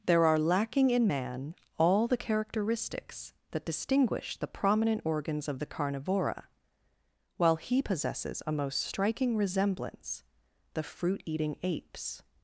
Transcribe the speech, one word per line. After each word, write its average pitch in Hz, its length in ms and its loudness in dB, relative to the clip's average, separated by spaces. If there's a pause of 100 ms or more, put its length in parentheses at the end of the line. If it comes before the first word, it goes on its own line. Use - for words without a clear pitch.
There 170 180 6
are 156 140 6
lacking 208 500 2
in 240 180 4
man 135 500 -2 (220)
all 190 300 4
the 233 100 2
characteristics - 1160 -4 (160)
that - 160 -6
distinguish - 720 0
the - 80 -4
prominent 214 580 0
organs 151 440 -2
of 135 100 -2
the 147 80 -4
carnivora, 143 840 -2 (880)
while 165 180 6
he 254 260 0
possesses - 680 -2
a 156 60 -2
most 143 300 -2
striking 226 560 -2
resemblance 190 840 -2 (500)
the 156 100 -2
fruit - 420 -4
eating 156 380 -2
apes. - 600 -6 (180)